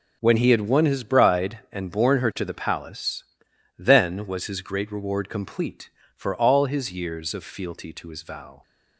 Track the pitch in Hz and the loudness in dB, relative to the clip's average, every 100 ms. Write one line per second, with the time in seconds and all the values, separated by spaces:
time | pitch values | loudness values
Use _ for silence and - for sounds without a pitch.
0 | _ _ 113 117 123 113 104 135 156 139 | _ _ 2 4 4 4 4 2 2 0
1 | 113 131 107 90 95 110 _ 101 95 92 | 2 4 6 4 -2 -6 _ -8 -6 0
2 | 123 139 123 - 92 87 - 80 73 95 | 2 2 0 -2 -6 -4 -4 -4 -6 -10
3 | - - _ _ _ _ _ - 95 135 | -10 -10 _ _ _ _ _ -4 6 6
4 | 87 92 101 92 - 95 - 98 104 104 | 6 -2 -4 -6 -4 -8 -4 -4 -4 -6
5 | 98 98 98 104 98 - 156 - - _ | -2 -2 -2 -6 -6 -4 -6 -6 -20 _
6 | _ _ 101 - 120 139 139 143 117 92 | _ _ -6 2 4 4 2 -2 -6 -6
7 | 85 82 80 98 - - 87 82 82 78 | -4 -6 -6 -8 -10 -8 -8 -8 -12 -12
8 | 85 78 - 76 69 69 _ _ _ | -12 -14 -12 -14 -14 -20 _ _ _